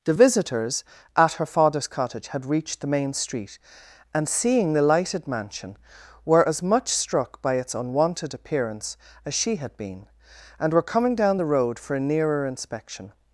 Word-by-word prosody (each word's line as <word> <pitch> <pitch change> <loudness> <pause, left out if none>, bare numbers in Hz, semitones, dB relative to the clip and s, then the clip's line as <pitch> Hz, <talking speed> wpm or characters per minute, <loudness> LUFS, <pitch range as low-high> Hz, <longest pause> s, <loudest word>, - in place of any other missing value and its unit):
The 160 - +3
visitors 160 - +4 0.3
at 165 -1 +7
her 165 0 -3
father's 155 -3 +2
cottage 130 -2 -6
had 140 -2 -6
reached 155 +3 -2
the 145 - -7
main 140 -1 -1
street, 115 -7 -5 0.6
and, 155 -1 0
seeing 235 -9 +2
the 150 - +3
lighted 165 +3 +2
mansion, 105 -5 -7 0.5
were 165 +1 +6
as 160 +2 -1
much 230 +6 +2
struck - - 0
by 130 -2 0
its 125 0 -3
unwonted 150 +4 -1
appearance 115 -7 -5 0.3
as 145 - -6
she 225 -1 +1
had 125 -8 -11
been, 100 -2 -11 0.5
and 160 +1 0
were 170 0 +5
coming 245 +2 +1
down 200 -4 +2
the 175 - -1
road 125 -6 +1
for 140 - -6
a 135 - -2
nearer 150 0 0
inspection. 115 -6 -9
150 Hz, 170 wpm, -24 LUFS, 125-165 Hz, 0.6 s, at